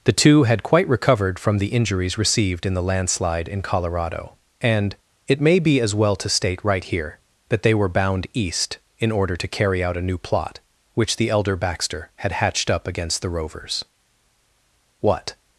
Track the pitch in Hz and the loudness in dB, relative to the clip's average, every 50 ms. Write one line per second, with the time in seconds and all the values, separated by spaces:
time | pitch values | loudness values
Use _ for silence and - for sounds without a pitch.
0 | _ 117 104 - - 151 147 151 143 113 117 101 - - - 170 196 175 127 - | _ 2 0 6 6 8 8 8 6 4 2 0 2 2 2 2 4 2 0 2
1 | - - 131 98 98 92 90 - - 110 104 101 101 98 123 120 117 101 98 92 | 4 2 2 4 2 -2 -4 -2 -2 0 0 0 0 0 0 0 0 0 0 -2
2 | 92 92 - - 104 - - - 107 92 90 85 - 98 92 90 87 92 95 95 | -2 -2 -2 -2 -2 0 2 2 2 0 0 -2 -4 -2 -2 0 0 0 0 0
3 | 92 90 - - 92 85 82 82 85 - 101 98 90 - - 92 87 85 85 87 | 0 -2 -2 -2 -2 -2 -2 -2 -4 -4 -6 -6 -4 -2 -2 -2 -2 -2 -2 -2
4 | 85 85 85 82 85 - - _ _ _ _ _ - 120 110 104 101 101 - _ | -4 -4 -6 -8 -12 -14 -20 _ _ _ _ _ -2 0 0 2 0 -2 -4 _
5 | _ _ _ _ _ - 139 147 143 156 175 190 156 160 143 131 117 104 101 104 | _ _ _ _ _ -2 0 2 4 4 4 4 4 4 4 4 2 0 2 2
6 | 107 104 101 - - 101 - - - 95 90 - - 104 98 92 - - - 87 | 2 2 2 0 -2 -4 -2 0 0 -2 -2 0 0 0 0 0 -2 -4 -4 -4
7 | 76 76 - _ _ _ _ _ _ _ - 104 - 113 110 104 101 92 87 101 | -4 -6 -12 _ _ _ _ _ _ _ -4 2 2 2 4 4 2 2 2 0
8 | 95 95 95 95 92 - - 131 104 82 - - - - - - _ _ _ _ | 2 2 0 -2 -4 -4 -4 -4 -4 -2 -2 -4 -6 -6 -8 -16 _ _ _ _
9 | 117 113 110 101 98 90 90 82 - - - - 107 98 95 90 90 90 87 87 | -2 0 0 0 0 0 -2 -6 -6 -8 -2 0 0 0 2 0 -2 -2 -2 -2
10 | 90 92 92 87 - - - 92 - - - - _ _ _ _ _ _ _ 123 | -2 -4 -4 -6 -4 -2 -2 -2 -2 -6 -12 -16 _ _ _ _ _ _ _ -2
11 | 113 - - - 110 113 107 104 98 101 98 90 95 90 85 - - - - 80 | 0 0 0 0 0 2 2 2 2 0 -2 -2 -2 -4 -4 -4 -6 -8 -8 -10
12 | 80 _ _ - - 98 85 - 113 98 - - - - 98 85 _ 95 90 90 | -12 _ _ -6 -6 -4 -2 0 -2 0 0 -2 -2 -2 -2 -2 _ -6 -6 -6
13 | 85 85 - - - 95 85 85 78 78 - - - - - - - _ _ _ | -6 -4 -6 -4 -4 -4 -4 -4 -6 -6 -10 -14 -10 -8 -8 -10 -10 _ _ _
14 | _ _ _ _ _ _ _ _ _ _ _ _ _ _ _ _ _ _ _ _ | _ _ _ _ _ _ _ _ _ _ _ _ _ _ _ _ _ _ _ _
15 | - 104 92 - - - - _ _ _ _ | 2 2 2 2 -4 -12 -14 _ _ _ _